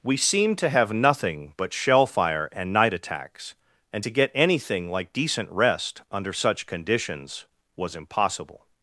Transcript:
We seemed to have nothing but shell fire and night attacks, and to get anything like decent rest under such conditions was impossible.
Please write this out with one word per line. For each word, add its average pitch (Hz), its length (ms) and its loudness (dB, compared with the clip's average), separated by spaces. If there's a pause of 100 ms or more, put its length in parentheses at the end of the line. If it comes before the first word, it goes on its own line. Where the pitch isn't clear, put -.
We 135 140 0
seemed 208 400 2
to 165 120 2
have 120 220 4
nothing 101 640 0
but 92 160 -4
shell 135 340 4
fire 78 440 -2
and 92 220 -6
night 107 200 4
attacks, - 600 -12 (400)
and 104 100 -6
to 113 80 -6
get 135 240 2
anything 131 560 0
like 90 220 -4
decent 127 400 -4
rest 92 600 0
under 98 200 -4
such - 360 -2
conditions 85 800 -6 (300)
was 87 220 -6
impossible. - 680 -4 (180)